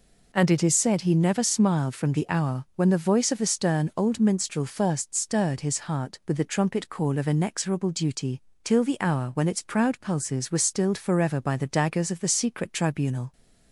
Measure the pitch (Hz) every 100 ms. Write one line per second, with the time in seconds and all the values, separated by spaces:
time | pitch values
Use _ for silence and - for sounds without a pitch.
0 | _ _ _ 190 180 165 170 - 233 190
1 | 180 165 175 196 233 - 208 165 135 -
2 | 147 143 - 170 143 127 - - 185 185
3 | 165 220 240 240 214 - 180 156 151 -
4 | 208 240 214 190 - 156 139 - 196 151
5 | - - - 220 180 135 151 - - 147
6 | 127 - - 147 - - 196 214 - -
7 | 151 139 143 151 175 - 190 190 190 165
8 | 160 - 135 131 - _ - 226 247 277
9 | 180 139 123 131 160 185 - 214 240 247
10 | - 160 - 131 127 - - - 190 196
11 | - 175 165 143 139 135 139 156 156 170
12 | 170 175 185 - 240 - - - 156 147
13 | 139 127 127 _ _ _ _